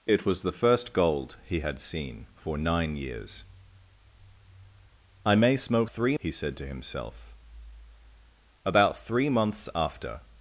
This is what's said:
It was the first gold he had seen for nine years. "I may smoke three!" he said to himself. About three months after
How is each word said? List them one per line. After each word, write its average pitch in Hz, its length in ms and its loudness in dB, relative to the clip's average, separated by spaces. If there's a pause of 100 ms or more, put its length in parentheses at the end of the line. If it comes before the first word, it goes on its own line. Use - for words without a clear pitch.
It 104 180 4
was 92 160 2
the 90 100 0
first 120 420 2
gold 78 520 2
he 87 140 -2
had 73 200 -4
seen 64 540 -4
for 78 240 -6
nine 80 380 0
years. 60 480 -8 (1800)
"I 104 120 4
may 120 200 6
smoke 117 360 0
three!" 123 320 -2
he 82 140 -4
said 71 260 -4
to 69 100 -8
himself. 64 680 -10 (1300)
About 98 320 4
three 127 320 -2
months 110 440 0
after 71 460 -4 (220)